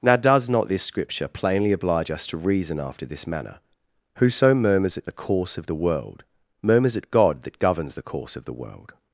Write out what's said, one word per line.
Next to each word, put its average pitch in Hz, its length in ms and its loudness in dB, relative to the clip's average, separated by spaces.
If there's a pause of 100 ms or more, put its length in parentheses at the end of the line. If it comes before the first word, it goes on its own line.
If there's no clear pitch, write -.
Now 123 140 4
does 123 340 2
not 117 180 2
this 95 160 -2
scripture - 440 -6
plainly 98 440 0
oblige 85 380 0
us 78 180 -6
to - 100 -8
reason 85 420 -2
after 69 260 -10
this 71 220 -10
manner: 69 320 -10 (560)
Whoso 131 400 4
murmurs 98 420 2
at - 80 -12
the - 80 -10
course - 460 -4
of 80 100 -10
the 82 80 -2
world, 76 480 -4 (400)
murmurs 117 320 4
at - 160 -8
God 82 320 4
that - 160 -12
governs 82 380 0
the 71 100 -12
course - 320 -10
of 64 80 -12
the 64 100 -12
world. 53 400 -16 (200)